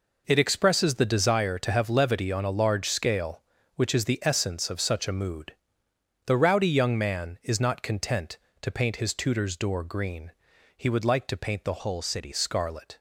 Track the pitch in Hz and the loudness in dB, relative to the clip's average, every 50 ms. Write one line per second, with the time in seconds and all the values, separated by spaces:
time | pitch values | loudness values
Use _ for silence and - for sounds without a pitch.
0 | _ _ _ _ _ - 143 139 139 - - - - 190 180 - 185 160 127 - | _ _ _ _ _ 2 4 4 4 2 0 2 4 4 4 4 2 0 2 2
1 | 135 107 113 104 95 120 113 113 107 95 92 90 - - 98 120 113 110 117 127 | 2 2 2 2 4 4 4 2 2 0 -2 -4 -2 0 0 0 0 2 2 2
2 | 139 127 117 98 95 92 92 95 98 98 98 101 110 110 107 101 98 - - - | 4 4 2 0 0 -2 -2 0 -2 -2 0 2 2 2 2 0 -2 -4 -4 0
3 | - 127 107 95 85 80 80 - _ _ _ _ _ _ _ - 127 - - 123 | 0 0 0 0 -2 -4 -8 -12 _ _ _ _ _ _ _ -2 0 2 2 0
4 | 104 - 127 - - 156 139 - - 95 87 85 - - 95 92 - - 120 101 | 2 2 -2 0 0 0 0 0 -2 -2 -4 -6 -6 -6 -4 -4 0 -2 0 -2
5 | - - 95 95 98 92 82 78 78 - - _ _ _ _ _ _ _ _ _ | -2 -4 -2 -2 -2 -4 -6 -8 -12 -16 -20 _ _ _ _ _ _ _ _ _
6 | _ _ _ _ _ - 127 123 151 170 196 202 196 180 147 135 123 123 120 110 | _ _ _ _ _ 0 4 4 6 4 6 4 4 4 4 4 4 4 2 2
7 | 107 101 95 90 87 85 87 - _ - 113 104 123 123 127 - - - 110 98 | 2 0 0 -2 -4 -8 -10 -10 _ -4 0 0 0 0 0 -2 -4 -4 -4 -4
8 | - - 127 101 82 - - _ _ _ _ _ - - - - 127 117 107 - | -2 -2 -2 -4 -4 -8 -14 _ _ _ _ _ -8 -8 -2 0 -2 -2 0 -2
9 | 117 104 - - - 139 123 110 104 95 90 - 110 101 95 90 85 85 - 101 | -4 -4 -4 -2 -2 0 0 0 0 -2 -2 -2 -2 -2 -2 -4 -4 -6 -6 -4
10 | 101 95 85 82 78 85 _ _ _ _ _ _ _ _ _ _ - 123 117 117 | -4 -4 -6 -10 -14 -16 _ _ _ _ _ _ _ _ _ _ -2 0 0 2
11 | 107 120 123 135 - - - 92 - - 104 95 _ 101 92 - - 107 92 85 | 2 2 2 0 0 -6 -8 -6 -4 -4 -4 -2 _ -4 -4 -4 -4 -6 -6 -4
12 | 85 - - 95 80 69 69 - - - - 98 85 82 80 78 - _ - _ | -6 -6 -6 -6 -8 -8 -6 -6 -4 -2 -2 -2 -2 -2 -6 -10 -16 _ -20 _